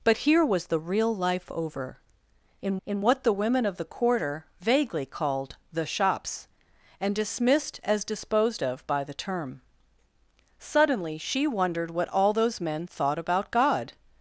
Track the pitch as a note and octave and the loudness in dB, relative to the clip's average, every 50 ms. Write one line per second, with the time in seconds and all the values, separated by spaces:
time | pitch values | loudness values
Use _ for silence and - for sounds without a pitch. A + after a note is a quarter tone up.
0 | _ A3+ A3 - - C#4+ D#4 E4+ E4 C4 G3 F3 - - E3 D#3 D#3+ E3+ F#3+ G#3+ | _ 2 2 4 4 4 4 6 6 4 2 0 0 0 -2 -2 -2 -2 0 0
1 | A3 A3+ A3+ F#3+ F3+ F3+ F3+ F3+ - - - E3 E3 D#3 - C#3 C3 B2+ - - | 0 0 0 0 0 -2 -2 -2 -4 -6 -6 -6 -6 -6 -6 -8 -8 -8 -10 -18
2 | _ _ _ _ _ _ _ _ _ _ _ _ - G3 G3 F#3+ _ - G#3 G3+ | _ _ _ _ _ _ _ _ _ _ _ _ -4 -4 -4 -4 _ -4 -4 0
3 | G3 A3+ C4+ C4 - A#3+ G3+ F#3+ G#3 A3+ B3 C4 A#3+ G#3 F3+ F3 E3 _ - - | 2 2 2 4 2 0 2 2 0 2 2 2 0 0 -2 -4 -10 _ -4 0
4 | A#3+ A#3+ B3 A3+ E3+ C#3+ C#3+ D#3+ - _ _ _ F3 A3 B3 D4 D4 - - D#3 | 2 2 2 2 0 -4 -4 -6 -10 _ _ _ 0 2 2 2 2 0 -2 -4
5 | C3+ - - - D#3+ C#3+ C3+ C3+ C3+ - - _ _ _ - E3 D#3+ C#3+ - - | -6 -6 -4 -4 -2 -2 -2 -2 -4 -8 -12 _ _ _ -4 -4 -4 -4 -2 0
6 | G3 F#3+ D3 - - - - - - _ _ _ _ _ _ _ _ _ - _ | 2 2 0 -2 -6 -10 -12 -12 -14 _ _ _ _ _ _ _ _ _ -10 _
7 | G3 G3+ G3+ G#3 G#3+ - - - A#3+ A#3+ C#4 D4+ - - - - - - G#3+ G#3 | -4 -2 0 -2 -2 -4 -2 0 4 4 4 4 2 -4 -14 -8 -2 0 0 0
8 | G3 - G#3+ - - - A3 G#3+ A3 A#3 G#3+ - D3+ B2+ B2+ C3+ - - D3 C#3+ | 0 -6 -6 -8 -4 0 2 2 2 2 0 -2 -4 -4 -4 -6 -4 -4 -2 -2
9 | C#3 D3+ C#3+ - - - F#3+ F3 D3+ C3 C3+ C3 _ _ _ _ _ _ _ _ | -2 -6 -8 -10 -6 -6 -4 -4 -4 -6 -10 -14 _ _ _ _ _ _ _ _
10 | _ _ _ _ _ _ _ _ _ _ _ _ - - - D4+ D4+ D4+ C4+ G#3 | _ _ _ _ _ _ _ _ _ _ _ _ -18 0 4 4 4 4 2 -2
11 | E3+ D#3+ D#3 D#3 - - - C4 C#4+ D#4 A#3+ G3 F#3 F3+ E3 E3+ E3+ E3 E3 F3 | -2 -6 -6 -8 -8 -6 -2 -2 -2 0 0 0 0 0 0 -2 -4 -2 -2 -2
12 | E3+ - - F#3+ G3 G3+ G#3 A3 A3+ A#3 A3 - E3+ D#3+ D3+ D#3 E3+ F3 - - | -2 0 2 2 4 4 4 2 0 0 0 -2 -4 -2 -2 -4 -6 -8 -4 0
13 | D3+ C#3 D3 E3 E3 - F3 F#3+ G3+ - - A#3 B3+ D4 A3 C3 A#2 - - _ | 0 0 0 -2 -2 -2 -2 -2 -2 0 2 2 2 4 2 0 -4 -6 -14 _
14 | _ _ _ _ | _ _ _ _